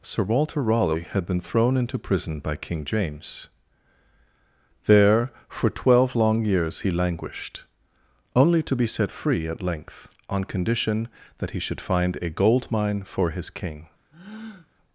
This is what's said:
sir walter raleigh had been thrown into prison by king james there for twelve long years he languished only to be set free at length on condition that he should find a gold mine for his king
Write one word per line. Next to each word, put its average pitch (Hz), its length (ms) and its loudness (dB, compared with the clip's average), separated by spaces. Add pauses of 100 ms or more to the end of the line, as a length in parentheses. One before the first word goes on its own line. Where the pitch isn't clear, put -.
sir - 200 -2
walter 131 400 0
raleigh 101 400 2
had 87 240 -2
been 90 140 0
thrown 120 360 2
into 123 220 -2
prison 80 420 -2
by 76 160 -4
king 78 300 -6
james 80 600 -4 (1400)
there 107 440 6 (200)
for - 180 0
twelve 123 480 4
long 110 300 2
years 87 360 0
he 98 100 0
languished 85 760 -4 (720)
only 160 260 6
to 131 140 -2
be 120 100 2
set 104 240 -2
free 90 380 -2
at 82 140 -6
length 85 460 -6 (200)
on 98 160 0
condition 110 640 -2 (300)
that 92 120 -4
he 98 80 -6
should - 220 -6
find 90 360 0
a 87 140 -4
gold 113 400 2
mine 104 320 0
for 90 280 -2
his 82 200 -6
king 80 380 -10 (1080)